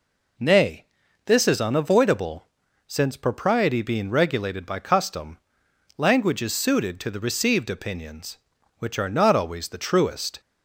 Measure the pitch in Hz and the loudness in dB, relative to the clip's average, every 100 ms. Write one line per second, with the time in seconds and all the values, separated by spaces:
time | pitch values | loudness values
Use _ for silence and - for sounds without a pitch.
0 | _ _ _ _ 127 196 117 78 _ _ | _ _ _ _ 4 4 4 -4 _ _
1 | _ _ - 240 - - 110 143 151 196 | _ _ 2 4 4 0 0 0 4 4
2 | 247 135 85 80 _ _ _ _ _ - | 4 2 -2 -8 _ _ _ _ _ 0
3 | 139 131 127 - 185 233 190 123 107 113 | 0 0 -4 0 0 2 2 0 -2 -4
4 | 101 123 165 120 98 95 87 95 - 190 | 0 2 2 0 -4 -6 -8 -10 0 0
5 | - 87 78 82 _ _ _ _ _ - | 0 -8 -12 -16 _ _ _ _ _ -2
6 | 156 254 202 127 113 - - 269 101 87 | 2 4 2 -2 -4 -2 0 0 -2 -6
7 | 117 101 117 - 233 220 113 95 107 90 | -8 -6 -6 -2 0 0 -2 -8 -6 -8
8 | 80 78 - - _ _ _ _ 117 - | -10 -14 -16 -18 _ _ _ _ -6 -4
9 | 95 123 214 139 85 85 - - - 185 | -2 2 4 4 0 -8 -10 -10 0 2
10 | 120 - - - _ _ | 2 -2 -10 -10 _ _